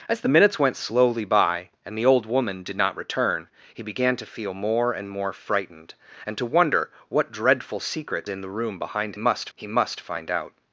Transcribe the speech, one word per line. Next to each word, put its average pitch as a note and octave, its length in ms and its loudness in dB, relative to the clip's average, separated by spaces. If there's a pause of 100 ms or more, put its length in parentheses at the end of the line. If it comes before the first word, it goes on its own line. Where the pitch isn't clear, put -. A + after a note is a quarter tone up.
As A3+ 120 -2
the - 80 0
minutes F#3 300 6
went C#3 160 4
slowly A#2 500 2
by F2+ 440 2 (160)
and G#2+ 120 -8
the A2+ 80 -2
old B2+ 200 6
woman A2 380 -2
did F#2+ 120 -8
not F#2+ 200 2
return, F2+ 520 -2 (260)
he A2+ 100 -10
began B2 340 0
to A2+ 80 -10
feel G2+ 280 -8
more A2+ 400 0
and G2+ 160 -8
more G2 240 -4
frightened, E2+ 600 -4 (320)
and G#2+ 120 -8
to B2 80 -4
wonder A#2+ 440 2 (200)
what C#3+ 220 0
dreadful A#2 480 0
secret F2+ 480 -6
in G2 120 -4
the F#2+ 80 -8
room G#2 300 -4
behind G#2 380 -4
must. A2 380 -2
He G#2+ 120 -14
must A2 340 -2
find E2+ 300 -8
out. D#2+ 220 -4 (200)